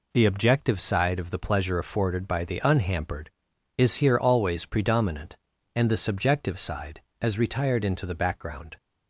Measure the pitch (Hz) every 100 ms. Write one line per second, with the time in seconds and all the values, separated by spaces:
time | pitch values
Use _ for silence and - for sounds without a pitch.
0 | _ 127 107 98 113 139 - 98 - 90
1 | 87 92 87 90 - 101 92 87 - 107
2 | 95 92 92 87 87 90 139 151 92 87
3 | 80 73 76 _ _ _ _ - 123 -
4 | 143 120 127 123 95 85 - 113 104 113
5 | 104 76 80 - _ _ _ 117 120 110
6 | - 98 131 147 - 87 - 76 76 -
7 | _ _ 117 101 117 - 139 123 101 92
8 | 90 85 90 - 82 73 78 - _ _